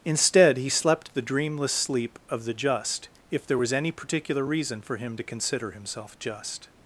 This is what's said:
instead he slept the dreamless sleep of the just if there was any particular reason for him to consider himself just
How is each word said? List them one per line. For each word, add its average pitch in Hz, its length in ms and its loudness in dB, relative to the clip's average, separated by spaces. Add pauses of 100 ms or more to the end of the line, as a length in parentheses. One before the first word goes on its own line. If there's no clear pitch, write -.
instead 156 540 6
he 131 120 -4
slept - 440 2
the 139 80 0
dreamless 143 520 -2
sleep 123 440 -2 (120)
of 113 160 -4
the 113 100 -2
just 117 540 -2 (200)
if - 180 -4
there 131 120 2
was 123 160 2
any 151 180 0
particular 139 540 -2
reason 139 360 -2
for 117 160 -6
him 113 200 -8
to 117 60 -8
consider 113 480 -4
himself 104 480 -12
just - 500 -10 (160)